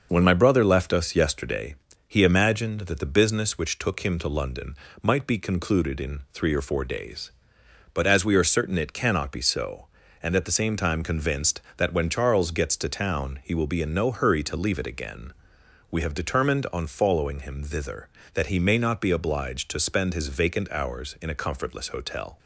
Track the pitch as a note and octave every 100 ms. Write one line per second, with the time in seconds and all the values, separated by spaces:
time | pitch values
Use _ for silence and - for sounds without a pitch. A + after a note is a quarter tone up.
0 | _ F2 F#2 F2+ B2+ B2+ G#2 F#2 - F2+
1 | - E2+ D2+ - B1 G#1+ A#1 - _ _
2 | _ A2 F#2 F#2 G#2+ A2 A2+ G#2+ F2 D#2+
3 | D2 G2 A2 A2 G#2+ - E2 - - F#2+
4 | G2+ E2+ E2 D2 C2 B1 B1+ C#2 - -
5 | G#2 C#3 - A2+ - F2+ - G2 D2 C2+
6 | C2+ D2 - - E2+ D2 C#2 C#2 B1 A1
7 | G1+ - - _ _ _ - - - -
8 | F2 G2 G2+ G2 F2 - - F#2 D2+ -
9 | B2 F2+ C#2 B1 - - G1+ G1+ - _
10 | _ _ E2 F#2 F#2+ - A2 G#2 F2+ D#2+
11 | D#2+ D#2+ D#2 C#2+ D2+ - - - F2 E2+
12 | E2 A#2 B2 G#2+ E2+ E2+ D#2+ - E2 -
13 | G2+ D#2 C2+ C2+ - E2 D2 E2+ D2+ E2+
14 | A#2+ A2+ A#2+ E2 D2+ D#2 G2+ F#2+ A#1 A#1+
15 | A1+ - A#1+ - _ _ _ _ _ E2
16 | D#2+ D2 E2+ C3 C#3 C#3 - F2 D#2 -
17 | G2+ E2+ C#2+ C#2+ C#2+ C#2 D2 D2+ C#2+ G1+
18 | - _ - - D#2+ F#2+ F2+ A2+ A#2 A2+
19 | A2 E2+ D#2+ D2 C2+ B1+ - - - G2+
20 | F#2 F2 D2+ C#2 G2+ G#2 G2+ D2+ C2 A#1+
21 | D2+ - E2 C#2+ - C#2 - G#1 - C2
22 | B1+ A#1+ G1+ -